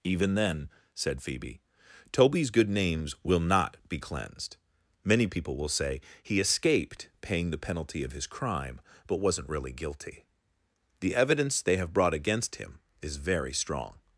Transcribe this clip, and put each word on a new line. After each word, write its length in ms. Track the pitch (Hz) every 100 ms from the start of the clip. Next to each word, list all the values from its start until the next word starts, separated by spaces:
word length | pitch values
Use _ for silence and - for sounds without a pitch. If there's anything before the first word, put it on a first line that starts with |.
"Even 320 | 92 92 98
then," 340 | 98 104 78 69 _ _
said 280 | - - 67
Phoebe, 400 | 76 64 62 60 _ _ - - -
"Toby's 380 | - 131 180 139
good 200 | 113 107
names 460 | 101 92 80 76 -
will 160 | - 90
not 380 | 85 95 76 - _
be 120 | 73
cleansed. 600 | - 73 50 - - - _ _ _ _
Many 220 | 95 113 110
people 300 | 90 76 67
will 120 | 76
say 320 | - 71 67 - -
he 180 | - 101
escaped 680 | 95 - 165 131 - - - _
paying 300 | - 87 85
the 80 | 78
penalty 440 | - 82 76 80
of 100 | 64
his 140 | 71 -
crime, 540 | - 127 82 67 62 _ - -
but 100 | 92
wasn't 320 | 98 85 67
really 240 | 76 65
guilty. 540 | 64 78 71 - - _ _ _ _ _ _ _ _
The 140 | 185
evidence 480 | 123 135 151 139 -
they 140 | - 92
have 160 | 87
brought 220 | 95 87
against 420 | 78 76 110 - -
him 240 | 50 - _ _
is 160 | 76 71
very 360 | 76 87 67
strong." 460 | 65 - 71 50 - _